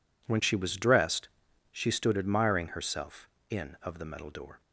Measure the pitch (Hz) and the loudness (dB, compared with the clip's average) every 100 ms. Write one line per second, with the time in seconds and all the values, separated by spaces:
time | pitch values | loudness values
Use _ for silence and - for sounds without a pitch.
0 | _ _ - 110 - 104 90 95 110 127 | _ _ -2 0 2 0 -2 0 6 6
1 | 80 - - _ _ _ _ - 120 - | 4 -2 -6 _ _ _ _ -4 -2 2
2 | 117 98 95 104 113 92 82 85 - 78 | 2 2 2 2 4 2 -2 -8 -6 -6
3 | 76 - - _ _ 104 71 80 90 82 | -8 -12 -20 _ _ -6 -6 -8 -10 -8
4 | 80 78 76 73 71 - _ | -10 -10 -12 -12 -14 -18 _